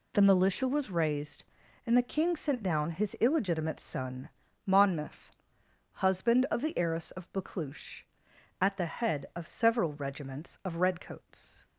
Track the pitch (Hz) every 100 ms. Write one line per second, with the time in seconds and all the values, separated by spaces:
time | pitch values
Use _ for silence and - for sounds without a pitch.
0 | _ - 196 185 190 - 262 294 269 175
1 | 156 147 151 - - _ _ - - 240
2 | 240 - 339 349 - 247 190 156 156 165
3 | 208 - 247 311 180 160 156 - - 139
4 | 131 127 139 _ _ _ - 190 202 165
5 | 147 - - _ _ _ _ _ _ -
6 | 190 185 - 240 254 233 285 - 170 165
7 | - - - 190 - - 143 147 - -
8 | _ _ _ _ _ _ 196 - 165 -
9 | 226 147 - - 165 - 226 233 165 143
10 | 139 143 139 135 165 - 180 165 180 170
11 | - - _ - - - _